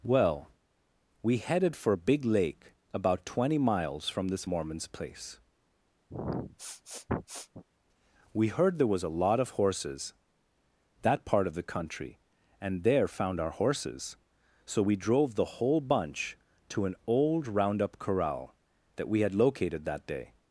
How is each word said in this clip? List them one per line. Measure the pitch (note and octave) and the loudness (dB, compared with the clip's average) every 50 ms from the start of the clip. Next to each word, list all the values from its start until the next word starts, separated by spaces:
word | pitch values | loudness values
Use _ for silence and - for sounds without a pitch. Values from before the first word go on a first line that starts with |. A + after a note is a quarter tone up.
| - | 2
Well, | A2+ B2+ C3+ G#2+ E2+ D2+ C#2+ - - _ _ _ _ _ _ _ _ _ _ _ _ _ _ | 4 4 4 4 4 2 -2 -10 -18 _ _ _ _ _ _ _ _ _ _ _ _ _ _
we | - A2 B2 | 0 2 2
headed | A2+ - - D#3+ F3+ F#3 F3 D3+ | 2 0 -2 0 2 2 0 0
for | - - A2+ | 0 0 0
a | G2+ F2 E2+ | 0 2 4
big | - C#3 D3 B2 | 2 2 2 2
lake | A2+ G#2+ G#2 F2+ D2+ - _ - - _ _ _ _ - | 2 2 4 2 0 -2 _ -20 -20 _ _ _ _ -8
about | G2+ F#2 F#2+ F#2 - _ | 0 2 2 2 0 _
twenty | - - A#2+ B2 C#3 D#3 D3 | -6 -2 -2 0 0 2 2
miles | C3+ A#2+ G#2 F#2 E2+ D2 C#2 D2+ - - | 2 2 2 2 0 -2 -4 -6 -8 -6
from | - G2+ F#2+ F#2 | -4 -4 -2 -2
this | F#2+ F#2+ - | -2 -4 -4
Mormon's | F#2 F2 E2+ D#2+ D#2 D#2+ D#2+ - | -4 -4 -2 -2 -4 -6 -8 -10
place. | - - - E2 C2+ - - - - - _ _ _ _ _ _ _ _ _ _ _ _ _ _ _ - - - - - - - - - _ - - - - _ - - - - - - - - - - - - _ _ - - _ _ _ _ _ _ _ _ _ _ _ _ _ _ | -12 -10 -10 -10 -10 -10 -14 -16 -16 -16 _ _ _ _ _ _ _ _ _ _ _ _ _ _ _ -10 -8 -6 -6 -6 -6 -8 -10 -16 _ -16 -16 -16 -18 _ -16 -16 -16 -4 -4 -4 -4 -4 -12 -16 -16 -16 _ _ -20 -20 _ _ _ _ _ _ _ _ _ _ _ _ _ _
We | G#2+ A2+ A2 | 2 2 2
heard | - - F3 F#3+ F3+ D#3 | 4 2 2 2 4 2
there | C#3 A2 G2+ F2+ | 2 2 2 0
was | F2+ | 0
a | D#2+ D#2 E2+ | -2 0 2
lot | F2+ G2 A2 B2 | 4 4 4 2
of | B2+ - | 0 -2
horses | - - G2+ G2 F2+ - - D2 C2+ C2+ - - _ _ _ _ _ _ _ _ _ _ _ _ _ _ _ _ _ _ | 2 2 2 2 2 0 -6 -8 -8 -8 -10 -14 _ _ _ _ _ _ _ _ _ _ _ _ _ _ _ _ _ _
that | - A2 C3+ - _ | 2 2 2 2 _
part | - - G2+ F#2+ F2+ | 2 2 2 2 2
of | D#2 | -2
the | F2 | -4
country | - - - F2 E2+ D#2 - - - B1 - _ _ _ _ _ _ _ _ _ | -8 -6 -6 -6 -6 -6 -8 -10 -10 -12 -12 _ _ _ _ _ _ _ _ _
and | G2 G2 F#2+ F2+ F2 | -6 -4 -4 2 4
there | A2+ C#3 C#3 G#2 F2 | 4 6 6 4 2
found | - - G2+ F#2 F#2 E2+ | 0 -2 -2 -2 0 -2
our | D#2+ D#2+ | -4 -4
horses, | - - F#2+ B2+ D3 - - - A#1+ C2+ - - - _ _ _ _ _ _ _ _ _ _ | -2 0 0 0 0 0 -6 -8 -10 -10 -12 -14 -14 _ _ _ _ _ _ _ _ _ _
so | - - A2+ | -4 0 0
we | G2 G2+ G#2 | 2 2 2
drove | F#2+ F#2 G#2+ A#2 C3+ D3+ C3+ G#2+ | 0 2 2 4 4 2 2 2
the | G#2 F#2 - - - | -2 -2 -2 -2 -2
whole | A#2 C3 D3+ D#3+ | 0 0 0 0
bunch | C#3 B2+ C#3+ A#2 E2+ D2 C2 - - - - _ _ _ _ _ _ _ | 0 0 0 0 0 -4 -6 -8 -10 -10 -10 _ _ _ _ _ _ _
to | - A2+ G2 | -4 -2 -2
an | F#2+ F#2 _ _ | -2 -4 _ _
old | - A#2 C3 D3 D#3 D#3+ E3 C#3+ A#2 | 0 2 2 2 2 0 -2 -4 -2
roundup | G2+ G2+ G2 G2+ G#2 G#2 G#2 G2 - _ | 0 0 0 2 2 0 0 -2 -2 _
corral | - - G2 F#2 E2+ D2+ C#2+ B1 C2 - _ _ _ _ _ _ _ _ _ | -4 -2 0 0 0 0 -2 -6 -8 -14 _ _ _ _ _ _ _ _ _
that | - F2 - | -8 -4 0
we | G#2+ G#2+ | 2 2
had | G#2+ G2+ F#2+ | 2 2 4
located | G2+ A#2 C#3 C3+ - G2 E2+ E2 D#2+ D#2 | 4 4 4 4 0 -4 -2 -2 -4 -6
that | E2 D2+ D2 _ | -6 -6 -6 _
day. | - D2+ C2 B1 - _ _ _ _ | -8 -8 -8 -8 -12 _ _ _ _